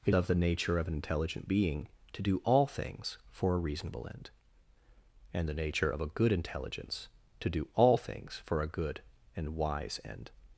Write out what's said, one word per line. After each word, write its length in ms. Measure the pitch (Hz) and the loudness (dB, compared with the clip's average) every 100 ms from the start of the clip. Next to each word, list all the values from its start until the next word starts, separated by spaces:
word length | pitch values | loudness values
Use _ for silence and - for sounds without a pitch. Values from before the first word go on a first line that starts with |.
It 120 | - | 4
of 120 | 92 90 | 4 4
the 100 | 90 | 4
nature 440 | 87 85 - 87 | 4 2 2 0
of 80 | 82 | 0
an 80 | 78 | -4
intelligent 520 | - 76 82 - - | -2 0 0 -4 0
being 400 | 98 92 73 64 - - | 2 2 0 -6 -16 -16
to 100 | - | -4
do 180 | 98 95 | 0 0
all 220 | - 131 143 | 4 4 2
things 520 | - - - - - - | -2 -8 -8 -12 -12 -18
for 240 | - 95 | -2 0
a 60 | 90 | 2
reasonable 480 | 80 73 - 58 - | 0 -4 -6 -8 -10
end; 240 | - - - _ - _ - - - - - - | -12 -16 -20 _ -20 _ -20 -20 -20 -20 -20 -6
and 160 | - 80 | -2 -2
the 140 | 76 | 0
nature 300 | 78 - 78 | -2 0 0
of 100 | 73 | 0
a 60 | 78 | -4
good 260 | - 113 | 2 2
intelligence 760 | 92 - 69 - - - - - - - - | 2 0 -8 -8 -8 -10 -12 -14 -20 -20 -6
to 80 | - | -2
do 180 | 82 - | -2 -2
all 240 | - 123 117 | 6 6 6
things 440 | - - - - - | 0 -10 -12 -14 -2
for 160 | 80 | -2
a 60 | 78 | 0
good 340 | - 78 - - - - - | -2 -4 -6 -14 -20 -12 -6
and 220 | 76 80 | -4 -2
wise 420 | 76 73 55 - 55 | -2 -2 -6 -10 -10
end. 260 | 52 55 - - | -12 -14 -16 -20